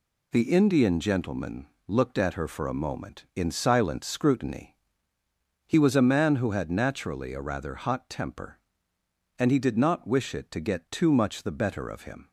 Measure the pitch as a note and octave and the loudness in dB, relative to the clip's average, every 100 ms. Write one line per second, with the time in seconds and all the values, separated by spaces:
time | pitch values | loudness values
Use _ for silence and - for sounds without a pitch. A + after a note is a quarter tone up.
0 | _ _ _ B2 B2 F3 G#3 E3 A2 E2+ | _ _ _ 0 4 4 6 4 4 2
1 | F#2+ F#2+ D#2 C2 B1 A#1+ C2+ _ - A2 | 2 0 -2 -8 -8 -10 -16 _ -2 0
2 | B2+ - F#2 - D#2 - C#2 C2 D2 B1+ | 0 0 -2 -2 -8 -4 -6 -4 -6 -6
3 | - - _ - E2+ - C3 B2 F#2+ C2 | -12 -20 _ -4 -4 0 2 2 2 -4
4 | - - D3+ B2 D2 - - _ _ _ | -8 0 0 0 -4 -10 -14 _ _ _
5 | _ _ _ _ _ _ _ D#3+ C#3+ C3+ | _ _ _ _ _ _ _ 4 6 6
6 | B2+ C#3 D#3 C#3 A#2+ G2+ D#2+ F2+ B2+ C3+ | 4 4 2 2 0 -2 -2 0 -2 -4
7 | F#2+ C2+ B1+ C2 C#2 C#2 C#2 C2 B2+ B2+ | -8 -8 -8 -8 -6 -6 -8 -6 -4 -6
8 | _ - D2 - G1+ - _ _ _ _ | _ -8 -8 -8 -16 -16 _ _ _ _
9 | _ _ _ - B2 C#3 B2+ A2 D3+ F3 | _ _ _ -2 2 2 2 2 2 0
10 | F#2+ C3 - C#2+ - F#2 D#2+ F2+ _ - | -2 -2 -2 -10 -8 -6 -4 -4 _ 0
11 | E3 C#3 G#2 - G#2 D#2+ G#2 E2 A#1 A1 | 4 4 2 -4 -8 -4 -4 -4 -8 -10
12 | - - - | -14 -18 -20